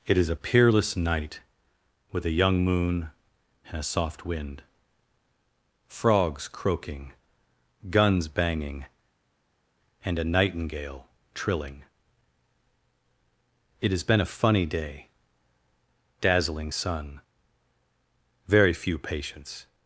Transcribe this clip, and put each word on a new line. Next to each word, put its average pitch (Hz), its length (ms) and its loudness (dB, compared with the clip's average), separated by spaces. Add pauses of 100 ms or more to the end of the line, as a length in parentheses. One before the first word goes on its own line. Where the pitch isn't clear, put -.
It 95 100 4
is 85 120 2
a 82 60 -2
peerless 117 600 4
night 82 460 -2 (720)
with - 120 -6
a 85 60 0
young 90 320 2
moon 87 460 0 (580)
and 78 100 -10
a 78 120 -6
soft 82 360 -4
wind, 73 380 -8 (1200)
frogs 95 600 2
croaking, 73 640 -4 (800)
guns 95 400 4
banging, 76 560 -4 (1200)
and 90 140 -2
a 82 40 -2
nightingale 80 840 -2 (260)
trilling. 69 520 -4 (2000)
It 110 100 0
has 90 120 -2
been 110 180 4
a 87 60 0
funny 107 400 2
day, 76 420 -8 (1120)
dazzling 80 500 0
sun, 76 520 -8 (1300)
very 98 240 8
few 82 260 -4
patients. - 680 -10 (180)